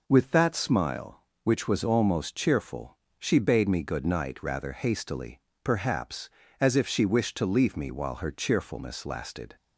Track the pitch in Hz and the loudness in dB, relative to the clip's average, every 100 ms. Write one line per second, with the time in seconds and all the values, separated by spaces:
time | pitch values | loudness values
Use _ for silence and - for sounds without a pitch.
0 | _ 135 123 165 165 - - 110 76 65 | _ 4 6 2 2 0 0 2 2 -4
1 | - - _ _ - 113 - 98 117 113 | -10 -18 _ _ 0 0 0 0 2 2
2 | 101 85 - - - 123 - 58 58 _ | 4 2 -4 -4 0 0 0 -12 -12 _
3 | _ _ - 143 98 117 98 90 73 78 | _ _ 2 2 4 2 4 0 0 -2
4 | 76 87 67 65 73 67 67 - 120 107 | 0 -2 -4 -6 -6 -6 -6 -4 -4 -4
5 | - 67 60 60 _ _ - 107 120 78 | -4 -8 -8 -14 _ _ -2 -2 0 -4
6 | 60 - - _ _ _ 135 131 - - | -6 -14 -16 _ _ _ 2 2 0 0
7 | 101 117 110 - 98 110 127 - 69 65 | 2 2 0 -4 0 2 2 0 -8 -6
8 | 69 - 82 - - 107 - 67 64 - | -6 -4 -6 -4 -2 -2 -2 -10 -10 -10
9 | 71 64 57 - 58 - _ | -8 -8 -10 -14 -14 -16 _